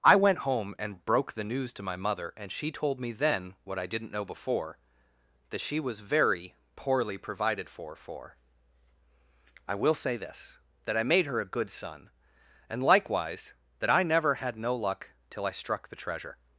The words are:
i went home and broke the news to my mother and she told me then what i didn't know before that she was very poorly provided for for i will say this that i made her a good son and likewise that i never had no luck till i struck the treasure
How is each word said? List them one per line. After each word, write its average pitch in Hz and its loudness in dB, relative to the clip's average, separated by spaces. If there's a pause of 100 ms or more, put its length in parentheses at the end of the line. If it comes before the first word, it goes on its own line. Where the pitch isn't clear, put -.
i 160 10
went 196 6
home 113 -2
and 101 -8
broke 123 4
the 110 -6
news 123 -4
to 107 -8
my 92 -4
mother 92 -4
and 101 -12
she 151 -6
told 139 -2
me 123 -4
then 107 0 (100)
what 95 -4
i 90 -2
didn't 110 -4
know 104 -2
before 87 -4 (720)
that 104 -4
she 151 -4
was 123 -4
very 104 2 (200)
poorly 117 0
provided 101 -2
for 80 -10
for - -12 (1300)
i 101 -2
will 135 4
say 123 -2
this - -12 (280)
that 110 0
i 113 2
made 156 4
her 127 0
a 98 -6
good 113 0
son 78 -10 (580)
and 123 -4
likewise 98 2 (240)
that 107 2
i 165 6
never 156 4
had 123 -4
no 117 -2
luck 104 -2 (200)
till 101 -6
i 95 0
struck - -4
the - -14
treasure - -6 (200)